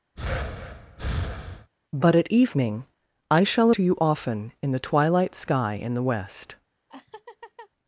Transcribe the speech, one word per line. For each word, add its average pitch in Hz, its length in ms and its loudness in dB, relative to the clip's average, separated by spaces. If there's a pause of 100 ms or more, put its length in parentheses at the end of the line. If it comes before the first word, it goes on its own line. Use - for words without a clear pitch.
(1900)
But 156 220 4
at 170 160 4
evening 131 540 2 (460)
I 165 140 6
shall 233 260 4
to 208 120 2
you 180 180 2
often 120 600 -2
in 139 120 -2
the 131 80 -2
twilight 165 560 0
sky 120 380 -2
in 117 200 -6
the 123 80 -2
west. 113 540 -6 (1300)